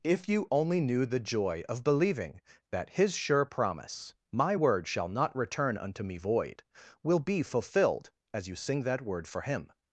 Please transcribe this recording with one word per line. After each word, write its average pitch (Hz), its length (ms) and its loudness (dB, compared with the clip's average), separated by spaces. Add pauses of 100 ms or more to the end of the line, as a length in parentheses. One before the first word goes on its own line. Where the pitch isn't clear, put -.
If 175 240 2
you 208 220 2
only 165 320 2
knew 123 240 2
the 123 140 -2
joy 98 500 -2
of 120 140 -4
believing 143 580 2 (300)
that 92 180 -4
His 185 260 2
sure 143 300 2
promise, - 720 -4 (160)
'My 151 240 0
Word 123 340 4
shall 90 220 -2
not 120 260 -2
return 127 420 -2
unto 101 280 -6
Me 92 120 -6
void,' 92 460 -2 (400)
will 170 160 4
be 175 240 0
fulfilled 131 680 0 (220)
as 98 140 -6
you 92 80 -8
sing 135 280 -4
that 131 180 -2
word 92 260 -6
for - 140 -6
Him! 113 320 -6 (200)